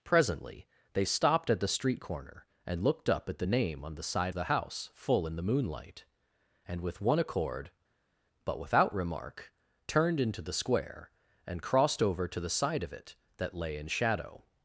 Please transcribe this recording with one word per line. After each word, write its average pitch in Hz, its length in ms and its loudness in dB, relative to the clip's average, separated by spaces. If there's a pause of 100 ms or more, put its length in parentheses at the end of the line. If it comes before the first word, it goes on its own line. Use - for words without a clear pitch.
Presently 98 600 2 (280)
they 98 120 2
stopped 156 460 2
at 101 80 4
the 98 80 0
street - 340 0
corner - 460 -10 (180)
and 87 180 -2
looked 139 260 2
up 85 200 0
at - 80 -6
the 90 100 -2
name 87 380 0
on 78 120 -6
the 82 80 -10
side 90 300 -2
the 87 120 -4
house - 500 -4
full 101 320 2
in 80 100 -4
the 85 60 -4
moonlight, 95 640 -2 (640)
and 87 160 -4
with 87 180 -4
one 120 180 4
accord, 73 520 -2 (760)
but 71 140 -2
without - 340 4
remark, 87 600 -6 (340)
turned 160 340 2
into 113 200 0
the 85 120 -6
square - 580 -2 (340)
and 87 160 -6
crossed 135 400 4
over 92 280 2
to - 100 -4
the 85 100 -4
side 139 340 0
of 71 100 -8
it - 220 -16 (220)
that - 200 -4
lay 82 180 -2
in 76 140 -8
shadow. 104 560 -2 (200)